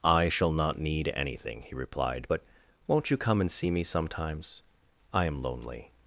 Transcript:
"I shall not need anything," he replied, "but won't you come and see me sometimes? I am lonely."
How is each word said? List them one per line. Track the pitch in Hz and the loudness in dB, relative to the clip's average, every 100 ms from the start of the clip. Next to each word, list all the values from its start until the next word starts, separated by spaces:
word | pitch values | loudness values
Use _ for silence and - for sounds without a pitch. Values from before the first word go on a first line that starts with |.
"I | 82 82 85 | 6 6 4
shall | - 85 | 4 2
not | 78 76 - | 4 0 0
need | 78 78 76 | -2 0 -2
anything," | - 71 - - 55 | -2 -4 -6 -10 -10
he | - | -10
replied, | 65 64 71 64 64 - | -10 -8 -2 -2 -2 -4
"but | 80 - - _ _ - | -4 -4 -20 _ _ 0
won't | 151 - | 0 2
you | 139 | 0
come | 117 104 | 4 4
and | 90 | 2
see | - 90 | 0 0
me | 87 | 0
sometimes? | 85 85 80 - 78 76 - - _ _ _ _ _ | 0 0 -2 -4 -6 -6 -10 -14 _ _ _ _ _
I | 95 85 | 0 0
am | 71 | -2
lonely." | 65 62 60 60 - _ | -6 -6 -10 -12 -14 _